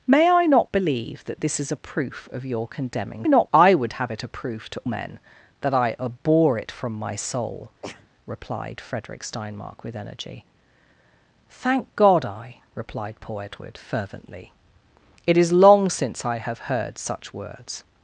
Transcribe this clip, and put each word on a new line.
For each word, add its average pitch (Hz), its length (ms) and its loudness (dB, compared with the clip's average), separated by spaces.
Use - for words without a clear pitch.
May 302 220 6
I 349 160 6
not 277 260 4
believe 139 540 -2
that - 160 -8
this - 180 -2
is 143 120 -6
a 151 60 -4
proof - 560 -8
of 123 120 -10
your 120 220 -4
condemning 117 580 -8
not?"'' 285 260 4
I 180 220 8
would 123 200 0
have 123 160 -6
it 110 140 -8
a 117 40 -10
proof - 420 -10
to - 160 -10
men, 101 320 -6
that 139 100 0
I 123 280 2
abhor 131 580 2
it - 140 -10
from 120 200 -8
my 107 240 -6
soul," 107 540 -8
replied 110 560 -10
Frederick - 400 -10
Steinmark 107 640 -10
with 117 120 -10
energy.' 110 480 -12
Thank 254 440 -2
God 185 320 6
I" 110 320 -12
replied 107 460 -10
poor 104 240 -10
Edward 98 340 -14
fervently.'' - 760 -8
It 170 100 4
is 170 160 4
long 196 380 8
since - 340 -6
I 117 140 -4
have 117 320 -8
heard 113 280 -4
such - 360 -10
words. - 500 -12